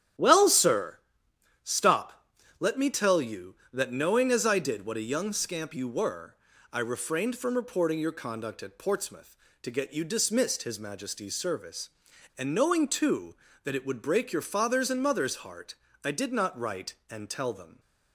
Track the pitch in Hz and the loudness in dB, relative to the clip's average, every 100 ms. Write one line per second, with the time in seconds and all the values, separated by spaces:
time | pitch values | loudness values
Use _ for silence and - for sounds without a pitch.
0 | _ - 202 349 403 - 170 107 85 - | _ 2 8 10 10 8 6 4 0 -12
1 | _ _ _ _ _ _ - - 196 127 | _ _ _ _ _ _ -4 4 6 4
2 | - - _ _ - _ 180 262 277 - | 0 -18 _ _ -20 _ -2 2 0 2
3 | 202 180 117 101 90 - _ 123 127 123 | 4 4 2 -6 -12 -18 _ -4 -2 0
4 | 156 226 254 240 214 202 143 107 101 113 | 2 2 2 2 2 2 0 -4 -4 -6
5 | 110 147 214 202 - 170 156 131 127 127 | -2 -2 -2 -4 -4 -6 -6 -6 -4 -2
6 | 208 85 82 _ _ - - 120 117 120 | -2 -4 -14 _ _ -20 -6 -4 -2 -4
7 | - 160 226 240 247 247 - 180 165 160 | -2 0 0 -2 -2 -2 -2 0 2 2
8 | 160 160 123 113 110 104 98 - 190 196 | -2 -4 -8 -6 -8 -8 -14 -6 -2 -2
9 | - - - _ _ _ - 120 139 151 | -4 -12 -20 _ _ _ -6 -4 -4 -6
10 | 160 - - 226 247 - 120 104 104 98 | -4 0 2 2 0 -2 -6 -8 -10 -10
11 | 98 - 101 - 180 135 85 - - _ | -10 -10 -8 -4 -4 -4 -8 -12 -14 _
12 | _ - - - 131 170 311 339 294 - | _ -20 -20 -6 -2 2 2 2 0 2
13 | 294 131 85 - - - 143 135 135 123 | 2 2 -4 -18 -20 -10 -4 -4 -4 -6
14 | 120 202 247 160 - 202 226 254 254 254 | 0 0 0 -4 -2 0 2 2 0 0
15 | 277 226 131 - 95 87 - - _ _ | 0 0 -2 -4 -10 -16 -16 -20 _ _
16 | 139 143 262 240 185 123 117 95 95 - | -4 -2 -2 0 -2 -2 -6 -4 -10 -16
17 | _ 110 104 - 127 98 85 - _ _ | _ -12 -10 -4 -4 -4 -14 -20 _ _
18 | _ | _